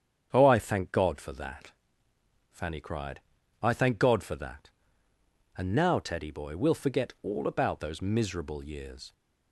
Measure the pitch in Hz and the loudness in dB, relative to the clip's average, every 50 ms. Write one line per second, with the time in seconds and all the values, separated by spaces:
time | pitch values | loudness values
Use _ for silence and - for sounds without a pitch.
0 | _ _ _ _ _ _ - 123 139 139 123 107 - - 110 98 90 - - 110 | _ _ _ _ _ _ 6 8 8 8 8 6 4 0 -2 -2 -2 0 2 2
1 | 95 87 78 - - - 71 71 71 67 67 - - - _ _ _ _ _ _ | 2 2 0 -4 -10 -14 -12 -10 -10 -12 -12 -14 -18 -20 _ _ _ _ _ _
2 | _ _ _ _ _ _ _ _ _ _ _ - - 82 80 73 - - 85 73 | _ _ _ _ _ _ _ _ _ _ _ -8 -6 -6 -6 -8 -8 -8 -8 -6
3 | 69 69 67 - _ _ _ _ _ _ _ _ - 117 117 - 131 127 123 98 | -6 -8 -10 -12 _ _ _ _ _ _ _ _ 0 0 2 4 2 0 4 4
4 | 139 127 117 98 - - 82 69 71 64 65 - _ - _ _ _ _ _ _ | 4 4 4 4 0 -6 -8 -8 -8 -12 -12 -16 _ -20 _ _ _ _ _ _
5 | _ _ _ _ _ _ _ _ _ _ _ - 92 92 98 117 175 185 160 107 | _ _ _ _ _ _ _ _ _ _ _ -8 -4 -2 0 2 2 2 2 0
6 | - - 85 85 80 76 71 78 73 71 76 87 120 165 143 - - 139 123 143 | -2 -4 -8 -8 -8 -10 -10 -10 -10 -8 -6 0 0 0 0 2 -2 -2 0 0
7 | 120 - - _ - 95 104 143 143 165 - - 135 107 82 - - 76 80 - | -2 -2 -8 _ -6 -4 -4 -2 -4 -2 0 0 0 0 -2 -4 -6 -8 -6 -6
8 | 92 98 107 117 113 92 87 87 76 73 76 73 69 73 76 71 69 67 64 - | -4 -2 0 0 0 0 -4 -6 -6 -6 -8 -10 -8 -10 -10 -10 -10 -12 -14 -16
9 | - - _ _ _ _ _ _ _ _ | -18 -20 _ _ _ _ _ _ _ _